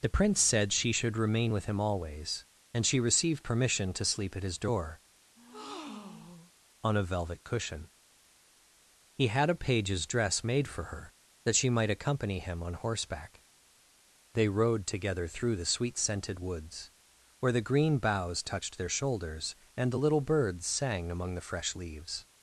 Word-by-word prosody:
The - - +1
prince 200 -1 +3
said 105 -4 +6
she 120 - +4
should 115 0 +1
remain 115 +1 +2
with 105 -3 -1
him 105 -1 -2
always, 85 -7 -3 0.3
and 115 -2 +1
she 135 -3 +5
received 150 +6 +4
permission 115 -5 +1
to - - -3
sleep 95 +1 0
at 95 - -6
his 90 -3 -3
door, 85 -5 -3 1.8
on 110 -1 +2
a 105 - +2
velvet 85 -2 -5
cushion. - - -5 1.3
He 135 -2 +3
had 140 +7 +3
a 175 - +4
page's 100 - 0
dress 110 -3 +2
made 135 +5 +1
for - - -8
her, - - -13 0.3
that 115 - +2
she 125 +4 +6
might 115 -3 +2
accompany 105 -4 -2
him 85 -2 -7
on 85 0 -6
horseback. 100 0 -5 0.9
They 110 -3 +3
rode 110 0 +2
together 95 -4 -2
through 115 +6 -2
the 85 -2 -7
sweet 120 +7 +1
scented 100 -2 0
woods, 85 -3 -8 0.5
where 125 -1 +3
the 120 - +3
green 145 +5 +3
boughs 95 -6 0
touched - - -6
their 90 -1 -4
shoulders, 85 - -2 0.2
and 125 0 +1
the 125 - -1
little 150 +2 +4
birds 135 - +1
sang 95 -12 -1
among 90 +1 -5
the 90 - -8
fresh - - -3
leaves. 85 -2 -9
105 Hz, 165 wpm, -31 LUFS, 90-120 Hz, 1.8 s, said